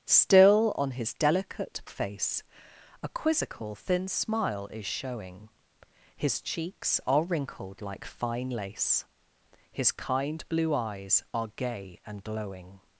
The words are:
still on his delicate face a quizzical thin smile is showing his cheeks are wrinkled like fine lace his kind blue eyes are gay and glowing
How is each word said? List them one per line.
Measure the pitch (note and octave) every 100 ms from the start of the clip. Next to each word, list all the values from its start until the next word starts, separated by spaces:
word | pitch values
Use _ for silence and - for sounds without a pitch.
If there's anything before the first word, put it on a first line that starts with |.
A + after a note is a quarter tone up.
still | - - - F#3+ G3 G#3 A3+
on | - C#3
his | B2+ A#2
delicate | - D3+ F3 - - - -
face | - - G2+ G2+ - - - - - - - -
a | -
quizzical | - D#4 D#4+ - - G#2+
thin | G#2 - F3+ F#3
smile | - - A3 E3 G2+ G2+
is | A2
showing | G2 - C3 A#2+ F#2 F#2 G#2+ _ _ _ - _ _ -
his | D3 -
cheeks | - - E3+ - - - -
are | C#3
wrinkled | F3 E3 C3+ - G2 G2
like | G2+ G2
fine | - - A#2+ A#2+ B2+
lace | A#2+ G2 G2 - - - _ _ _ _ - _
his | - -
kind | - - C3 C#3+ D#3+ -
blue | E3 D#3+
eyes | C#3 A2+ G2+ G2 - -
are | A#2 A2 -
gay | B2+ A2 F#2 F2
and | - G#2
glowing | A2 A2 G#2 F#2 F2+ G2 _